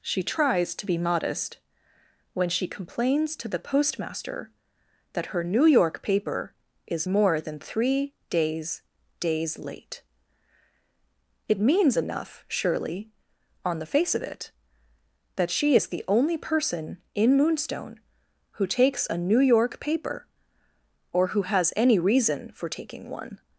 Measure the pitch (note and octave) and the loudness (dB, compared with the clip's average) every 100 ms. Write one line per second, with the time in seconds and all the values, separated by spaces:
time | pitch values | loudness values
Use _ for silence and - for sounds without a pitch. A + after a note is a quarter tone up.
0 | - - F3 - D4 F#3 F3 - F#3+ E3+ | -4 -4 -4 0 0 2 -2 -4 -4 -2
1 | E3+ F3 - F3 - - _ _ _ _ | 0 0 -2 -6 -8 -12 _ _ _ _
2 | _ _ _ - F3 - F3+ - E3+ - | _ _ _ -4 -2 -2 -4 -6 -8 -4
3 | B3 D4 D#4 - G#3+ F3 - C#4 C#4 - | 0 0 -2 -6 -8 -8 -2 0 0 -4
4 | F3+ - - - - _ _ _ _ _ | -8 -8 -8 -10 -10 _ _ _ _ _
5 | _ - E3 F3 E3+ G#3 D#4+ C4+ E3 - | _ -8 -4 -4 -2 4 6 6 4 0
6 | - G3+ F3+ F#2 - _ _ _ - E3 | -2 -2 0 -6 -6 _ _ _ -6 -4
7 | F3+ G3 G3+ D#3 D#3 D3+ - G#3+ B3 C4+ | 0 2 2 2 -2 -10 -6 -2 0 0
8 | C#4 _ _ F3 D#3 D#3+ D#3 - _ _ | -2 _ _ 0 0 -2 -8 -12 _ _
9 | _ _ E3+ D#3+ D#3+ - C#3 - _ - | _ _ -2 -2 -4 -6 -10 -10 _ -20
10 | _ _ _ _ _ _ _ _ _ _ | _ _ _ _ _ _ _ _ _ _
11 | _ _ _ _ - G3 A3 F4+ E4 G3+ | _ _ _ _ -2 2 4 4 4 2
12 | D#3+ - - - _ - - D3+ - F#3 | -2 -6 -8 -16 _ -2 0 0 -2 -6
13 | A3 _ _ _ _ _ F3+ E3 D#3 C#4+ | -8 _ _ _ _ _ -6 -4 0 0
14 | F4 - - - - _ _ _ _ _ | 2 -2 -4 -10 -14 _ _ _ _ _
15 | _ _ _ - F3 - D4 B3+ - F3+ | _ _ _ -2 -2 2 4 4 2 -6
16 | - G#3 D4+ E4 - D#4 - E3 D#3 E3+ | 0 2 2 -2 -2 -2 0 -4 -6 -10
17 | _ - A3+ C4+ D#4 D#4 - - - - | _ 2 4 6 4 2 -2 -8 -8 -16
18 | _ _ _ _ _ - F#3+ - C4+ C4+ | _ _ _ _ _ -4 -2 4 2 2
19 | - F3 F3+ A#3 C4+ A3+ A#3+ - D4 D#4+ | -4 -2 2 4 6 4 2 -4 -4 -4
20 | - - _ _ _ _ _ _ _ _ | -4 -8 _ _ _ _ _ _ _ _
21 | _ F3+ F#3 G#3 F#3 G3 F3 - B3 G3+ | _ 0 2 0 0 0 0 2 4 4
22 | F3 B3+ A3 D3 - - D#3+ - - - | 4 2 2 -4 -8 -10 -8 -8 -10 -12
23 | - - - F#3+ _ | -10 -10 -10 -14 _